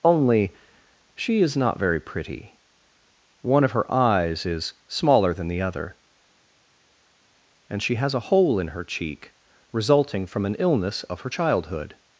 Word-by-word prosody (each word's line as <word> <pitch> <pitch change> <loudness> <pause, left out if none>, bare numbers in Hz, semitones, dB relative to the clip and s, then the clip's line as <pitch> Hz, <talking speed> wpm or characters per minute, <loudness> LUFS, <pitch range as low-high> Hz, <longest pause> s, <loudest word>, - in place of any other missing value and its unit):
Only, 130 - +4 0.6
she 225 -3 0
is 160 -6 +3
not 125 -5 +1
very 85 -5 +1
pretty: - - -10 0.9
one 135 +3 +4
of 130 - +2
her - - -1
eyes 95 -10 +2
is 85 -2 -4
smaller 90 - +4
than 85 -1 -6
the 85 +2 -3
other, 95 -1 -5 1.7
and 100 0 -5
she 120 - +1
has 135 +3 -1
a 125 +6 -4
hole 190 - +5
in 85 -4 -3
her 85 +1 -9
cheek, 80 -4 -7 0.4
resulting 115 -3 +2
from 100 +2 -4
an 105 +1 -2
illness 135 - 0
of - - -9
her - - -6
childhood." - - -2
105 Hz, 150 wpm, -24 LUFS, 90-135 Hz, 1.7 s, hole